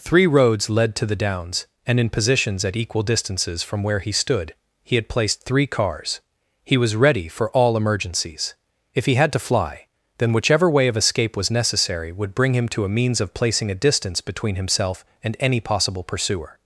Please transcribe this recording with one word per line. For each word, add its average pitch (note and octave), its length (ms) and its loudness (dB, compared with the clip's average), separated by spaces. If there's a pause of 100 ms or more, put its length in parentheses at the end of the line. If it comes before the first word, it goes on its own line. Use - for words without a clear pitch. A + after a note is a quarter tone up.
Three F3+ 240 6
roads B2+ 420 4
led A2+ 280 2
to - 100 -2
the G#2 100 -2
downs, F#2 520 -4 (180)
and B2 140 2
in A#2 100 2
positions G#2+ 560 0
at F#2+ 100 -2
equal A2 280 -2
distances F#2+ 580 -4
from G2+ 220 -4
where G#2 160 0
he G#2 120 -6
stood G2 420 -2 (300)
he - 120 -2
had A2+ 120 0
placed - 360 -2
three C3+ 240 0
cars. - 520 -4 (460)
He C#3+ 100 2
was A#2 220 2
ready A#2 300 2
for G#2+ 240 -4
all A#2+ 260 4
emergencies. G2+ 800 -4 (400)
If B2+ 100 0
he C#3 80 2
had C#3+ 200 2
to A#2+ 60 0
fly, F#2+ 460 -2 (320)
then A#2 160 2
whichever D#3 360 4
way C#3 180 4
of A2+ 100 0
escape - 400 0
was G2 140 -2
necessary F2 600 -2
would G2 240 -6
bring C3 200 2
him A#2+ 140 0
to - 140 -2
a F#2+ 60 0
means A#2+ 320 0
of G2 140 -4
placing A2+ 340 0
a G2 60 -2
distance G2 460 0
between G#2 340 -4
himself F#2 500 -2 (180)
and A2 160 -4
any C3 200 0
possible F#2+ 440 -2
pursuer. - 600 -6